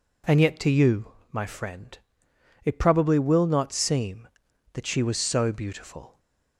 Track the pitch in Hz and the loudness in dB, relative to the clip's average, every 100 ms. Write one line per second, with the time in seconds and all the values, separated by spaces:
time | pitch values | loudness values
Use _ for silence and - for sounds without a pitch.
0 | _ _ - 151 156 156 151 139 135 104 | _ _ 0 4 4 0 0 4 4 2
1 | 110 _ _ 113 101 - 104 90 110 - | -6 _ _ -10 -10 -10 -14 -14 -20 -20
2 | _ _ _ _ _ _ - - 170 160 | _ _ _ _ _ _ -8 0 2 2
3 | 156 151 135 165 170 147 135 - - 143 | 2 2 4 2 2 0 -2 -6 -2 -2
4 | 104 101 113 _ _ _ _ - - 135 | -4 -10 -20 _ _ _ _ -12 -6 -2
5 | 117 113 - 127 117 107 101 95 - 78 | -2 -2 -2 -2 -2 -4 -10 -12 -16 -20
6 | - _ _ _ _ | -20 _ _ _ _